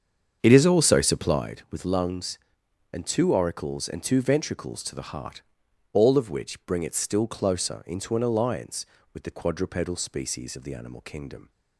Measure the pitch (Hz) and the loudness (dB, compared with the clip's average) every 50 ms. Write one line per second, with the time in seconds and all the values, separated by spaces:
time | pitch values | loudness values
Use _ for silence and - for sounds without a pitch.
0 | _ _ _ _ _ _ _ _ - 113 123 135 147 180 180 170 147 - - 69 | _ _ _ _ _ _ _ _ 8 10 10 10 10 8 4 4 6 6 4 4
1 | 69 - 78 - - 87 78 69 58 53 55 - - _ - - - 90 95 92 | 4 2 0 0 0 0 0 0 0 -6 -12 -16 -14 _ -12 -8 -4 -2 -2 0
2 | 90 90 92 90 87 - - - _ _ _ _ _ _ _ _ _ _ - 87 | -2 -2 -4 -6 -8 -10 -12 -14 _ _ _ _ _ _ _ _ _ _ -12 -10
3 | 87 - - - 170 185 139 95 90 85 - - - 71 69 71 - - - 87 | -8 -4 -2 0 2 4 4 2 2 0 -2 -4 -6 -6 -6 -6 -8 -8 -10 -8
4 | - - 131 131 127 131 135 151 156 - 98 - - 64 57 - - - - 65 | -2 0 0 2 4 2 2 2 0 -4 -8 -8 -8 -10 -10 -10 -12 -10 -10 -10
5 | - - - 76 62 - - - _ _ _ _ _ _ _ _ _ _ - 101 | -12 -10 -10 -10 -10 -12 -14 -18 _ _ _ _ _ _ _ _ _ _ 4 6
6 | 110 127 135 143 117 104 76 65 53 - - - _ - 92 87 85 65 - - | 6 6 6 4 0 0 -6 -8 -8 -8 -14 -16 _ -4 -2 -2 -2 -4 -4 -6
7 | - - - 104 117 110 - - 104 98 92 90 - - - - - - 82 98 | -4 0 0 0 0 -2 -4 -2 0 0 0 0 -4 -6 -6 -10 -10 -8 -8 -8
8 | - - 113 113 123 120 113 107 117 127 107 71 58 - - - - _ _ _ | -4 -2 -2 0 0 0 0 0 0 0 -2 -6 -8 -10 -12 -12 -12 _ _ _
9 | _ _ _ - - - _ - - 87 82 - - - - 92 85 90 90 - | _ _ _ -12 -12 -10 _ -4 -4 -4 -2 -2 -4 -4 -2 -4 -4 -4 -4 -8
10 | - - - 73 65 - - 64 62 62 - 67 65 69 67 60 60 60 62 58 | -8 -8 -8 -8 -6 -6 -8 -8 -10 -12 -12 -12 -10 -10 -10 -10 -12 -14 -14 -16
11 | _ - - 78 71 65 60 52 50 _ _ _ _ _ _ | _ -12 -12 -12 -12 -12 -14 -16 -18 _ _ _ _ _ _